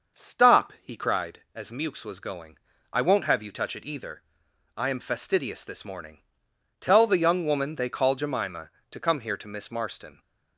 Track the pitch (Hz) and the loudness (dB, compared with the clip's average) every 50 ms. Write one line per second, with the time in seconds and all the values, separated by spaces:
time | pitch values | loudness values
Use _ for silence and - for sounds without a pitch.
0 | _ _ _ - - - - - 247 247 214 131 - - - _ _ - 117 - | _ _ _ -20 -20 -20 2 6 8 8 8 6 4 0 -16 _ _ -12 -10 -4
1 | - 123 104 92 87 85 82 - _ _ _ 113 107 - 117 131 156 156 - - | 0 0 0 0 -2 -6 -10 -16 _ _ _ -12 -12 -10 -6 -6 -6 -6 -6 -8
2 | - 110 98 92 - 110 95 87 80 78 78 _ _ _ _ _ _ _ - 123 | -10 -10 -10 -8 -8 -8 -8 -8 -10 -16 -20 _ _ _ _ _ _ _ -2 0
3 | 127 160 196 202 156 151 135 113 107 104 92 - 110 - - 110 - 135 151 127 | 4 4 4 4 4 2 2 2 2 -8 -4 -4 -4 -4 -4 -10 -8 -10 -10 -8
4 | - 82 78 - _ _ _ _ _ _ _ _ _ _ _ 107 123 135 131 123 | -8 -10 -12 -14 _ _ _ _ _ _ _ _ _ _ _ -4 -2 -2 -2 -4
5 | - - 120 - - - 190 180 143 110 87 - - - 92 - - 104 95 87 | -2 -4 -4 -4 -2 0 0 0 0 -2 -8 -10 -10 -12 -12 -12 -10 -10 -10 -10
6 | 80 78 78 _ _ _ _ _ _ _ _ _ _ _ _ _ - 143 190 220 | -12 -14 -18 _ _ _ _ _ _ _ _ _ _ _ _ _ 2 6 6 6
7 | 226 214 202 180 165 165 180 185 170 151 147 139 139 147 156 131 127 127 - - | 6 6 4 4 4 2 2 2 0 0 0 0 0 -4 -2 -4 -4 -4 0 2
8 | 135 131 135 131 147 147 135 117 101 95 90 82 80 - _ _ _ _ - 120 | 2 2 2 2 -2 -2 -2 -2 -2 -4 -6 -10 -12 -14 _ _ _ _ -14 -4
9 | - 170 160 139 110 110 101 - - 104 104 104 - - 113 117 113 104 - - | -2 0 0 0 -2 -4 -4 -4 -4 -10 -10 -10 -10 -6 -4 -4 -4 -4 -6 -12
10 | - 78 69 _ _ _ _ _ _ _ _ | -16 -18 -20 _ _ _ _ _ _ _ _